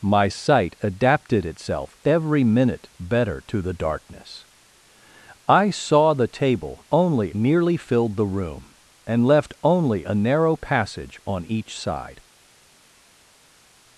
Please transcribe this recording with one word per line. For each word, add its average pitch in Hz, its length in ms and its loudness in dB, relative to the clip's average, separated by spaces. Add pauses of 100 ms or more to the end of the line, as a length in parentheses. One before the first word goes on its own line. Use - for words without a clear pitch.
My 101 260 2
sight 110 520 0
adapted 107 640 0
itself 80 580 -8
every 151 400 2
minute 117 460 2 (100)
better 92 440 -2
to - 180 -6
the 87 120 -4
darkness. - 720 -8 (1000)
I 185 220 4
saw 156 460 2
the 123 120 0
table 92 640 -4
only 147 440 2
nearly 165 420 2
filled 117 400 -2
the 107 100 0
room, 95 480 -6 (320)
and 117 200 2
left 143 260 2 (100)
only 143 440 0
a 104 100 -4
narrow 147 400 2
passage 101 720 -6
on 92 180 -4
each 110 320 -8
side. 73 440 -10 (1800)